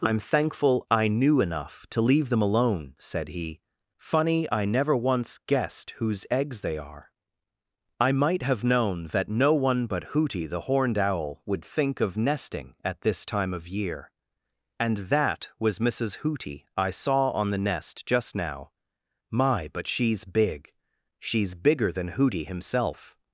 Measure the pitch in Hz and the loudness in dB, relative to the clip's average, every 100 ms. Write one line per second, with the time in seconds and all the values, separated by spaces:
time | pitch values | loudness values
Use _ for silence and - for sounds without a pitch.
0 | 113 110 - 151 151 - 143 127 - 110 | 2 0 2 2 2 2 4 4 2 2
1 | 110 107 135 147 92 80 71 - - 113 | 2 4 4 4 2 -2 -6 -14 -4 0
2 | 117 147 131 117 101 107 123 90 71 - | 4 4 4 2 4 4 2 0 -6 -12
3 | - 85 78 85 80 78 _ _ _ _ | -6 -4 -4 -6 -6 -8 _ _ _ _
4 | - 160 160 165 160 107 101 117 143 131 | -2 0 2 0 0 0 0 0 2 2
5 | 123 127 120 - - 135 95 - - - | 2 0 -2 -6 0 0 0 -6 -10 -4
6 | 110 101 - 127 147 117 87 78 71 73 | -2 -2 -2 -2 -2 -4 -4 -4 -8 -14
7 | - _ _ _ _ _ _ _ _ _ | -18 _ _ _ _ _ _ _ _ _
8 | 127 135 147 180 127 117 120 123 110 90 | 2 4 2 0 0 0 2 2 2 -2
9 | 80 98 - 110 139 156 131 123 117 92 | -2 -2 0 2 4 4 2 0 0 -4
10 | - 151 156 92 78 87 - 135 127 104 | 0 0 0 -2 -4 -4 0 2 2 2
11 | 98 92 73 73 - 95 - - 139 131 | 2 0 -4 -8 -4 -4 -2 0 0 0
12 | 104 95 120 151 - 80 67 _ 95 85 | -2 2 0 0 -4 -6 -10 _ -8 -2
13 | 110 - - 107 95 90 82 101 95 76 | -2 0 -2 -2 -2 -4 -6 -4 -4 -6
14 | - _ _ _ _ _ _ _ 117 104 | -12 _ _ _ _ _ _ _ -2 -2
15 | 95 143 135 82 - _ 110 101 120 - | 0 2 2 -2 -10 _ -2 2 0 0
16 | 113 - 156 147 78 71 _ - 95 - | -4 -4 -6 -6 -10 -12 _ -4 -2 -2
17 | - 135 135 - 101 98 98 85 - - | 0 2 2 0 0 0 0 -2 -6 -10
18 | - 123 - 101 82 69 69 _ _ _ | -2 0 0 -4 -6 -8 -14 _ _ _
19 | _ _ _ 113 135 107 76 87 - - | _ _ _ 0 2 0 -2 -6 -6 -2
20 | 120 107 92 110 104 76 - _ _ _ | 0 0 0 2 2 0 -14 _ _ _
21 | _ _ - 113 98 90 110 156 101 92 | _ _ -4 -2 -2 2 0 2 0 -2
22 | 87 104 135 90 76 90 - 123 101 - | -4 0 0 0 -6 -6 -2 -2 -2 -4
23 | - _ _ | -18 _ _